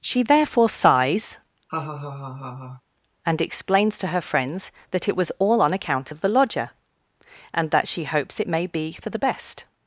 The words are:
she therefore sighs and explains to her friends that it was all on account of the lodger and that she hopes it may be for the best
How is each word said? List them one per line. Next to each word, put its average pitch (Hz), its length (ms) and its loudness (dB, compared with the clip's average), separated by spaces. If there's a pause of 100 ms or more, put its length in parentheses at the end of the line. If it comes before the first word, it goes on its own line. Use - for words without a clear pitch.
she 247 200 0
therefore 277 440 4
sighs 147 680 2 (1900)
and 165 160 0
explains 196 580 0
to 190 100 -2
her 170 120 0
friends 147 500 -4 (200)
that 185 180 0
it - 80 -2
was 180 120 0 (100)
all 214 220 4
on 151 120 4
account 143 400 -4
of 156 100 -12
the 202 80 0
lodger 220 440 2 (760)
and 160 200 0
that - 180 4
she 165 160 -4
hopes - 340 -2
it 208 100 -2
may 170 200 0
be 160 240 -4
for 185 200 -10
the 208 120 -4
best - 420 -4 (220)